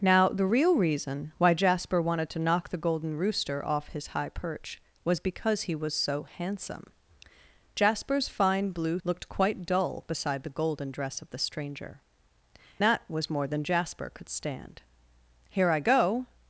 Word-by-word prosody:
Now, 185 0 +8
the 195 -1 +1
real 280 - +5
reason 150 - 0
why 175 -1 +7
Jasper 180 0 +3
wanted 165 -1 -1
to 165 - -6
knock 165 +2 +1
the 180 - -4
golden 160 -2 -2
rooster 160 -6 -1
off 150 0 -1
his 150 -1 -7
high 145 - -3
perch 165 -3 -8 0.2
was 175 -1 +2
because 210 +3 -1
he 170 - -3
was 155 0 -4
so 145 0 0
handsome. 185 +2 -6 0.8
Jasper's 225 +6 +2
fine 195 0 +2
blue 170 +1 -2
looked 180 0 -3
quite 190 -2 0
dull 185 0 0
beside 145 -4 -2
the 155 - -8
golden 150 -1 -2
dress 135 0 -5
of - - -17
the 125 - -10
stranger. 145 0 -5 0.8
That 230 +2 +5
was 160 -1 -3
more 145 -2 -1
than 150 +1 -2
Jasper 175 0 -1
could - - -16
stand. - - -6 0.7
"Here 180 -3 +3
I 155 - +3
go!" 245 - +4
170 Hz, 165 wpm, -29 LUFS, 150-190 Hz, 0.8 s, Now